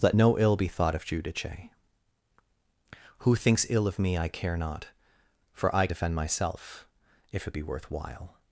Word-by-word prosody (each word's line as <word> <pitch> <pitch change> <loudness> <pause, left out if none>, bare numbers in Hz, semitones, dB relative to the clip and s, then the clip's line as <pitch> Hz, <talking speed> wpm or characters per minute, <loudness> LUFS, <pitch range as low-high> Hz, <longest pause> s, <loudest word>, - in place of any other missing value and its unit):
Let - - +5
no 115 +2 +7
ill 110 -1 +6
be 95 -3 0
thought 80 -1 0
of - - -5
Giudice. 80 -1 -6 1.5
Who 120 - +5
thinks 115 0 +4
ill 110 -3 +2
of 95 - -3
me 90 -2 +1
I 80 0 -1
care 85 0 -4
not, 80 -2 -6 0.7
for - - 0
I 95 -1 +4
defend 85 -1 -3
myself, 75 0 -3 0.5
if - - -5
it - - -9
be 75 - -6
worth 75 - -8
while. - - -10
90 Hz, 170 wpm, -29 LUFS, 80-105 Hz, 1.5 s, no